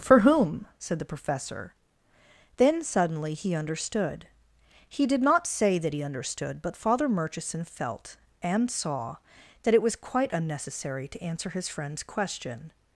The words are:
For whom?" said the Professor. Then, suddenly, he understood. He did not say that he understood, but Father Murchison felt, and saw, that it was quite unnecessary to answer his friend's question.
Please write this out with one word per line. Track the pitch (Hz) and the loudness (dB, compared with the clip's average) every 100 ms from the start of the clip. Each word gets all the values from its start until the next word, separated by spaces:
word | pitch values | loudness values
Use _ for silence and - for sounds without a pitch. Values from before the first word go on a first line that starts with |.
For | - 262 | 10 10
whom?" | 220 311 170 151 - _ | 10 6 4 0 -10 _
said | - 165 | -6 -6
the | |
Professor. | 151 147 - 147 - 101 175 _ _ _ _ _ _ - _ - | -6 -8 -4 -4 -6 -10 -12 _ _ _ _ _ _ -20 _ 4
Then, | 262 330 | 4 4
suddenly, | 320 196 175 160 156 | -2 0 0 0 -6
he | 156 190 | -4 -4
understood. | 165 156 160 - 220 170 147 - _ _ _ _ - _ | -4 -4 -6 -4 -2 -2 -6 -16 _ _ _ _ -20 _
He | - | -2
did | 269 269 | 0 2
not | 269 330 | 4 4
say | - - 208 180 | 2 0 2 2
that | 160 | 0
he | 147 | -4
understood, | 143 135 - - 139 143 | -6 -6 -8 -6 -8 -6
but | 175 | -8
Father | - 220 247 294 | -4 0 2 2
Murchison | 190 160 - - 160 | 0 -2 -6 -8 -8
felt, | 170 - 135 107 - - _ _ | -10 -6 -6 -6 -14 -20 _ _
and | 175 202 240 | -2 0 0
saw, | - 165 139 117 160 _ - - _ | -2 -4 -4 -6 -12 _ -20 -20 _
that | 233 | 4
it | 220 | 4
was | 226 | 4
quite | - - 254 269 | -2 -2 0 0
unnecessary | 165 160 147 - - 143 135 135 | -2 -2 -6 -8 -8 -6 -6 -8
to | - | -8
answer | 175 165 180 | -8 -6 -6
his | 185 - | -6 -6
friend's | - 143 151 | -8 -8 -10
question. | - - 190 - - 117 156 _ _ | -8 -4 -4 -6 -10 -10 -14 _ _